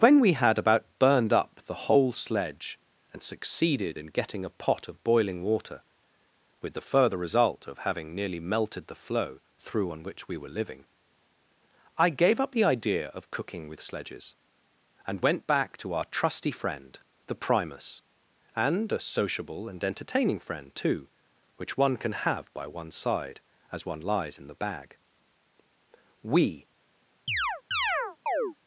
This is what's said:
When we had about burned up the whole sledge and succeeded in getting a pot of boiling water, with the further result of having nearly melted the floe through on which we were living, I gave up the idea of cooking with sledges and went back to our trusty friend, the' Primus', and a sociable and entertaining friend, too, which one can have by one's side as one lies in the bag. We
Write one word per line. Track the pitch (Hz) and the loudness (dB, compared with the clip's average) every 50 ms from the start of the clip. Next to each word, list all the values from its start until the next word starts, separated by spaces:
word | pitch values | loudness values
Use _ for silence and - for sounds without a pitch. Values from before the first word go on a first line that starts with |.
When | 226 254 294 285 | 10 10 10 10
we | 254 196 165 | 8 6 6
had | 120 123 113 110 | 6 4 4 4
about | 107 92 110 110 110 - _ _ | 6 6 6 4 4 2 _ _
burned | _ 131 135 143 131 117 107 | _ 6 6 6 6 4 4
up | 117 104 - - _ - _ | 4 2 2 0 _ -20 _
the | - 104 - - | -10 -10 -6 2
whole | - 110 143 135 127 | 4 6 6 6 4
sledge | 117 - - - 113 104 90 80 73 76 - - - _ _ _ _ _ _ _ - | -2 -4 -4 -2 0 0 0 -2 -6 -10 -12 -12 -12 _ _ _ _ _ _ _ -14
and | 85 | -12
succeeded | - - - - - - - - 170 170 147 113 101 85 78 | -10 -10 -10 -8 -6 -4 0 0 2 2 2 0 0 -4 -4
in | 76 78 78 - | -6 -12 -4 -4
getting | 120 117 - - 98 92 | -4 -4 -2 -6 -6 -6
a | 90 | -6
pot | _ _ - - 123 - - | _ _ 0 0 0 0 -2
of | - 85 _ | -16 -16 _
boiling | _ 117 117 117 104 98 90 87 | _ 4 4 4 4 2 -2 -4
water, | 90 104 110 107 - - 73 65 _ _ _ _ _ _ _ _ _ _ _ _ _ _ _ _ | 0 0 0 0 -2 -8 -16 -16 _ _ _ _ _ _ _ _ _ _ _ _ _ _ _ _
with | - 85 80 | -10 -8 -8
the | - - | -8 -6
further | - - 135 131 113 95 | 2 4 4 6 4 2
result | 90 90 82 104 120 120 98 71 _ - | -2 -4 0 4 4 4 4 2 _ -12
of | - 69 - | -14 -14 -6
having | - 101 90 85 78 78 82 | -4 -4 -4 -4 -6 -8 -6
nearly | 95 101 95 90 85 | -6 -4 -4 -4 -6
melted | 82 87 107 113 110 101 - 92 80 | -4 -2 0 0 0 -2 -4 -12 -12
the | - 80 | -12 -16
floe | - - - 120 120 98 71 65 67 _ _ _ _ | -16 -8 -4 -2 -2 -2 -4 -8 -16 _ _ _ _
through | - - - 110 98 87 | -16 -4 -2 -2 -2 -2
on | 80 78 82 | -4 -8 -10
which | 95 - - - - | -10 -10 -10 -10 -8
we | 90 | -8
were | 78 71 69 76 | -8 -8 -8 -6
living, | 104 110 - 67 67 69 _ _ _ _ _ _ _ _ _ _ _ _ _ _ _ _ _ _ _ _ _ _ | -6 -6 -6 -8 -16 -18 _ _ _ _ _ _ _ _ _ _ _ _ _ _ _ _ _ _ _ _ _ _
I | - 165 180 | 2 2 2
gave | 147 - 175 185 226 214 | 4 4 4 4 4 2
up | 269 269 | -2 -2
the | - 233 | 2 2
idea | 214 170 135 117 - 110 95 85 76 71 | 4 4 2 2 2 0 0 0 -2 -4
of | - 92 - _ | -10 -12 -12 _
cooking | - - 104 - - 87 78 | -10 -8 -8 -8 -8 -10 -10
with | 76 78 - | -10 -10 -10
sledges | - - - 78 73 - 64 62 - - - _ _ _ _ _ _ _ _ _ _ _ _ _ _ | -10 -10 -8 -10 -10 -10 -12 -12 -14 -14 -16 _ _ _ _ _ _ _ _ _ _ _ _ _ _
and | - 101 90 | -6 -4 0
went | - 139 175 208 _ - | 2 0 0 0 _ 0
back | 147 139 135 - - - | 0 0 0 -2 -8 -10
to | - 98 87 | -6 -2 -2
our | 80 78 _ | -2 -2 _
trusty | - - - 160 - - - 156 | -2 0 0 0 0 0 -4 -4
friend, | 123 - - 95 76 69 67 67 - - _ _ _ _ _ | -4 -2 -4 -4 -4 -4 -12 -18 -20 -20 _ _ _ _ _
the' | - 117 - - | -8 -8 -6 2
Primus', | - 127 107 90 78 69 - - - - - _ _ _ _ _ _ _ _ _ _ _ | 2 4 4 4 0 -8 -10 -12 -12 -12 -14 _ _ _ _ _ _ _ _ _ _ _
and | 113 113 135 165 196 226 208 | 0 0 2 2 0 0 -2
a | 113 - | -2 -4
sociable | - - - - 104 95 - - 85 78 80 87 107 110 | -2 -2 0 0 0 0 -2 -6 -6 -8 -8 -8 -8 -10
and | 95 87 | -6 -4
entertaining | 101 98 95 - - - - 269 269 185 113 87 | -4 -4 -2 -4 -10 -2 -2 0 2 2 0 -2
friend, | - - 82 76 71 69 _ | -4 -6 -8 -8 -8 -12 _
too, | - - 165 113 78 67 _ _ _ _ _ _ _ _ _ _ | -4 -2 -2 -2 -2 -4 _ _ _ _ _ _ _ _ _ _
which | _ - - - | _ -10 -8 0
one | - 135 135 131 | 0 2 2 2
can | - - 113 | 0 -2 -4
have | 104 - - 175 135 85 - _ | -4 -2 -2 -2 -2 -2 -8 _
by | _ 69 71 73 | _ -10 -10 -8
one's | 78 85 82 80 - | -8 -10 -10 -8 -8
side | - - 123 110 85 73 67 67 - _ _ _ _ _ _ | -4 -2 -2 -2 -2 -4 -8 -12 -16 _ _ _ _ _ _
as | - 87 - | -10 -8 -6
one | 90 80 78 | -6 -8 -6
lies | 78 98 107 98 82 76 - - | -2 -2 -2 -2 -2 -4 -10 -12
in | 69 | -16
the | 71 76 | -16 -10
bag. | _ 101 104 92 73 69 _ - _ _ _ _ _ _ _ _ _ _ _ _ _ _ _ _ _ _ _ - _ _ _ _ _ | _ -6 -6 -6 -8 -12 _ -20 _ _ _ _ _ _ _ _ _ _ _ _ _ _ _ _ _ _ _ -20 _ _ _ _ _
We | - 110 127 175 156 107 82 69 - _ _ _ _ _ _ _ _ _ _ _ _ - - 1077 1077 1017 784 587 _ _ - 1077 1017 855 698 587 494 415 339 _ _ 906 740 587 466 370 311 _ _ | -4 2 4 4 4 4 0 -6 -16 _ _ _ _ _ _ _ _ _ _ _ _ -6 -4 -4 -2 -4 -4 -8 _ _ -2 -2 0 0 0 -2 -2 -4 -8 _ _ -2 -2 -2 -2 -4 -6 _ _